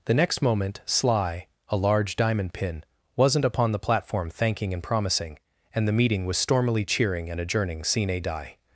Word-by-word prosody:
The 115 Hz, -, +2 dB
next 165 Hz, +8 st, +2 dB
moment 105 Hz, -6 st, 0 dB
Sly, 100 Hz, -9 st, +1 dB, 0.2 s
a 105 Hz, -, 0 dB
large 100 Hz, -1 st, +1 dB
diamond 110 Hz, -6 st, 0 dB
pin, 85 Hz, -5 st, -6 dB, 0.3 s
wasn't 135 Hz, +2 st, +4 dB
upon 120 Hz, -2 st, +1 dB
the 105 Hz, -, -2 dB
platform 95 Hz, -6 st, -1 dB
thanking 105 Hz, +1 st, -2 dB
and 90 Hz, -, -6 dB
promising, 95 Hz, -7 st, -1 dB, 0.4 s
and 110 Hz, -1 st, +1 dB
the 105 Hz, -, +1 dB
meeting 110 Hz, -5 st, +2 dB
was 90 Hz, -1 st, -1 dB
stormily 115 Hz, +2 st, +2 dB
cheering 90 Hz, -6 st, 0 dB
and 85 Hz, 0 st, -6 dB
adjourning 85 Hz, -2 st, -2 dB
sine 95 Hz, -1 st, 0 dB
die. 80 Hz, -8 st, -7 dB
100 Hz, 170 wpm, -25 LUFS, 90-115 Hz, 0.4 s, wasn't